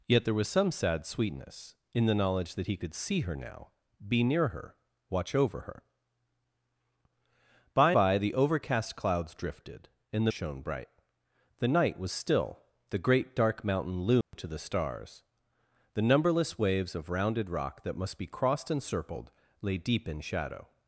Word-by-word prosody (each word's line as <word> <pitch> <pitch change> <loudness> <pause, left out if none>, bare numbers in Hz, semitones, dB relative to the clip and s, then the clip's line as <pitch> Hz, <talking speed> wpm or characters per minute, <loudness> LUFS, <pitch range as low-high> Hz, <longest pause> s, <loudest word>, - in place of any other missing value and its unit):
Yet 120 -1 +6
there 110 - +2
was 105 -1 +1
some 190 -1 +3
sad 80 - -1
sweetness 85 - -5 0.2
in 120 -1 +3
the 110 -1 +4
knowledge 95 -3 0
that 95 - -4
he 105 - -1
could 85 -3 -8
see 190 - -1
her 85 - -4
now, 65 - -13 0.3
be 120 +3 +3
near 150 +5 +3
her, 100 - -12 0.3
watch 90 +2 -2
over 135 -9 +2
her. - - -14 1.9
By - - +7
by 95 0 +6
the 105 +1 -1
overcast 135 -5 +1
clouds 85 -1 -1
drifted - - -10 0.2
and 110 +1 +1
the 110 - +4
shone 75 -10 -3
bright. - - -6 0.7
The 120 - +1
night 170 +3 +3
was 95 -1 -4
still; - - 0 0.3
the - - -1
great 130 0 +3
dark 110 -2 +2
mountain 95 -2 -1
loomed 120 +2 +3
to 90 - -9
the 80 -1 -8
stars; - - -5 0.7
the - - 0
numberless 155 +4 +4
waves 95 -3 +1
of 85 -2 -8
rounded 105 +3 0
rock 70 -6 -5
that - - -5
must 95 +2 -6
be 95 - -6
crossed 135 - 0
and 145 -5 -1
circled - - -6 0.3
lay 95 -2 -1
deep 115 +6 0
in 75 -2 -6
shadow. - - -5
105 Hz, 170 wpm, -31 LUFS, 90-125 Hz, 1.9 s, By